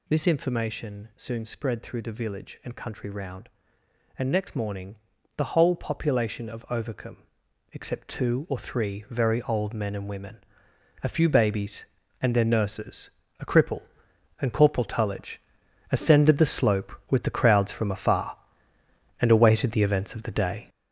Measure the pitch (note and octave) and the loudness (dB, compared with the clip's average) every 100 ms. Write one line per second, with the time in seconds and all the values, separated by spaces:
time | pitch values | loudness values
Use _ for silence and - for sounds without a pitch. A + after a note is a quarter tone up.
0 | _ D#3 F3+ D3+ - B2 A2+ - G#2+ G2+ | _ 2 2 2 -2 -2 -4 -6 -10 -12
1 | A2 - - A#2+ A2 - C3+ A#2 - A#2+ | -14 -10 -6 -4 -6 -4 -4 -4 -6 -8
2 | A2 A2 A2 G2 F#2 - B2 - A#2+ G#2+ | -6 -6 -6 -6 -12 -14 -14 -10 -10 -10
3 | G#2 G2+ F#2+ F#2 - _ _ _ _ _ | -8 -8 -8 -12 -16 _ _ _ _ _
4 | _ - C3 F3 - C3 G#2+ F#2+ F#2 A2 | _ -6 -2 -2 -2 -6 -6 -6 -10 -16
5 | _ _ _ - C#3 E3 E3+ F3 - D3+ | _ _ _ -8 -2 4 4 2 -6 -4
6 | D3+ B2+ A#2 - A2+ A2+ - A#2+ A2+ G#2 | 0 0 -2 -6 -10 -10 -6 -6 -4 -10
7 | A2+ G2+ _ _ _ _ _ C#3 - - | -14 -18 _ _ _ _ _ -4 -2 -4
8 | - - B2 B2 D#3 C3 - B2+ G#2 G2 | -4 -2 0 0 -4 -6 -4 -4 -2 -4
9 | - A#2 A2+ A2+ - A2 G#2+ A2 G2+ G2+ | -8 -2 0 0 -2 -2 -2 -4 -4 -4
10 | G2+ G2+ G2 A2 _ _ _ _ _ - | -6 -8 -10 -16 _ _ _ _ _ -8
11 | - - E3 C3 A2 G#2+ G2+ - - _ | -6 0 2 4 2 0 -4 -6 -8 _
12 | _ _ B2+ A#2+ A2+ A2+ G#2 - - - | _ _ 0 2 2 2 0 -4 -6 -8
13 | - _ _ _ - E3 - - - _ | -8 _ _ _ 4 4 4 -6 -10 _
14 | _ _ _ _ C3 - D3 - A2+ - | _ _ _ _ -4 4 4 4 -4 -2
15 | G#2+ F#2 - - _ _ _ _ _ C#3 | -2 -4 -12 -18 _ _ _ _ _ 2
16 | - D3 D3 D3 D#3 - A#2 G2 - - | 6 8 8 6 4 4 2 2 -2 -18
17 | _ B2+ - - A#2+ G#2 G2 - G#2 F#2+ | _ 0 0 2 4 6 2 -4 -4 0
18 | - F#2 - - _ _ _ _ _ _ | 0 0 -2 -12 _ _ _ _ _ _
19 | _ _ A#2 A2 A2 A2 A#2 G#2 G2+ G2 | _ _ 4 6 6 6 0 0 2 0
20 | G2 G#2+ - G2+ F#2 G2+ - _ _ | -2 -6 -6 -2 -2 -4 -14 _ _